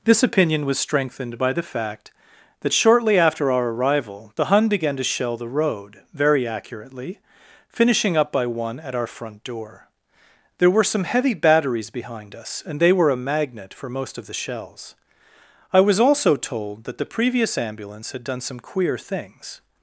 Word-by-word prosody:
This 230 +1 +5
opinion 175 - +3
was 135 0 -1
strengthened 130 -4 -3
by 130 +2 +1
the 170 - -2
fact 110 -9 -7 0.5
that - - -1
shortly 225 -3 +6
after 155 -5 +3
our 125 -1 +1
arrival 115 -4 -2
the - - 0
Hun 210 +3 +4
began 160 -10 0
to 130 - -3
shell 120 -2 -1
the 120 0 -9
road, 115 -8 -3 0.2
very 145 -4 +2
accurately, 125 - -9 0.5
finishing 230 -7 +3
up 150 -1 +2
by 125 - 0
one 115 +1 -5
at 135 -5 -9
our 120 -1 -1
front 110 -2 -13
door. 110 -3 -11 0.7
There 180 0 +6
were 220 +3 +4
some 210 -1 0
heavy 245 +5 +1
batteries 135 - +3
behind 115 -4 -10
us, 115 - -9
and 155 -5 -7
they 170 +1 +6
were 175 -6 +4
a 130 - -1
magnet 125 -6 -4
for 130 - -11
most 135 +1 -7
of - - -11
the - - -13
shells. - - -8 0.8
I 185 - +8
was 200 +1 +4
also 280 - +5
told 110 -4 -7
that 125 - -9
the - - -3
previous 240 0 0
ambulance 105 -1 -7
had 130 -2 -9
done 125 0 -6
some 125 -1 -7
queer 185 +8 -2
things. - - -10
135 Hz, 180 wpm, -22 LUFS, 115-180 Hz, 0.8 s, I